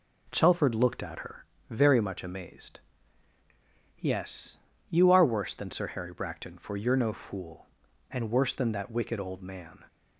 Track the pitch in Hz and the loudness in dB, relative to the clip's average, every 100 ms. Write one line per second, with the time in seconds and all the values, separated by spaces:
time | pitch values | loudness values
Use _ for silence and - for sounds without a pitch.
0 | _ _ - - 165 175 139 110 127 - | _ _ -10 4 4 6 2 4 2 2
1 | 85 80 - - _ _ _ 113 143 127 | -10 -10 -12 -14 _ _ _ 4 6 6
2 | 101 92 92 95 87 - - - _ _ | 2 -4 -8 -8 -10 -14 -18 -20 _ _
3 | _ _ _ _ _ _ _ _ _ _ | _ _ _ _ _ _ _ _ _ _
4 | 160 107 - - - - _ _ _ 165 | -2 -2 -4 -10 -10 -16 _ _ _ 4
5 | 180 185 147 110 95 - 98 - 101 - | 6 8 6 2 -2 -6 -8 -6 -6 -6
6 | 87 90 90 85 90 87 - 101 110 131 | -8 -6 -8 -6 -12 -12 -6 -2 2 2
7 | 117 104 - 98 85 80 - _ _ _ | 2 -2 -8 -8 -8 -14 -20 _ _ _
8 | _ 127 113 120 135 - 117 104 98 113 | _ -6 0 2 2 0 -2 -2 -2 -4
9 | 113 107 92 92 92 95 82 90 - _ | -2 -4 -4 -6 -8 -10 -12 -18 -20 _
10 | _ | _